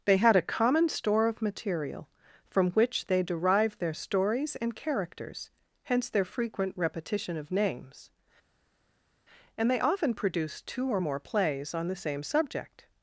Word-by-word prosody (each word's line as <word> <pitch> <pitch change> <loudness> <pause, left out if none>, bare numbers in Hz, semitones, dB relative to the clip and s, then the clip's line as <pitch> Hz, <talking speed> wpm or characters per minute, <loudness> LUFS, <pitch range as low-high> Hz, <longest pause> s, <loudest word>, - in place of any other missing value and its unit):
They 195 -1 +7
had 225 +2 +7
a 190 - +7
common 265 - +3
store 220 -4 +2
of 230 0 -3
material 195 -7 -3 0.4
from 180 -2 +3
which 225 +6 +2
they 185 -1 +3
derived 185 +5 +2
their 165 -3 -1
stories 215 - 0
and 235 0 -3
characters, 215 - -5 0.3
hence 245 -1 0
their 200 -3 +2
frequent 195 -2 -3
repetition 170 +1 -3
of 150 +3 -9
names; 185 -9 -2 1.5
and 225 +2 +2
they 255 - +2
often 305 -3 +2
produced 170 -7 -3
two 255 +1 -3
or 195 -5 +1
more 145 -5 -2
plays 145 -5 -1
on 165 +1 -2
the 190 - -2
same 150 -6 -4
subject. 300 - -2
195 Hz, 150 wpm, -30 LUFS, 170-230 Hz, 1.5 s, They